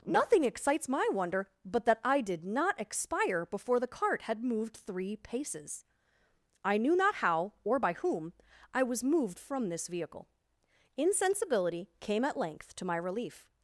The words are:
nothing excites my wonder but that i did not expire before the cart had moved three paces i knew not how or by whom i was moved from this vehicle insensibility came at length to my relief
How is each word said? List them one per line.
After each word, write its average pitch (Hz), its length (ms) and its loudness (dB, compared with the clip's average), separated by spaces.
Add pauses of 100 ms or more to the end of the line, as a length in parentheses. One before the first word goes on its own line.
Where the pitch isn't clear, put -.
nothing 415 380 4
excites 277 460 0
my 320 220 0
wonder 190 380 -2 (140)
but 220 220 -2
that 226 180 4
i 277 180 4
did 180 220 -4
not 226 380 0
expire 208 640 -2
before 247 340 0
the 240 80 0
cart - 360 -2
had 226 200 -4
moved 226 320 -2
three 190 400 -6
paces 214 680 -8 (800)
i 202 140 4
knew 277 160 4
not 392 200 4
how 175 380 0 (100)
or 233 140 2
by 196 160 2
whom 175 400 -4 (400)
i 254 80 0
was 247 220 0
moved 262 340 0
from 262 320 -4
this 165 180 -6
vehicle 170 400 -8 (720)
insensibility 285 1000 0
came 214 260 0
at 294 140 -4
length 170 380 -6
to 196 100 -8
my 175 100 -2
relief 180 540 -6 (140)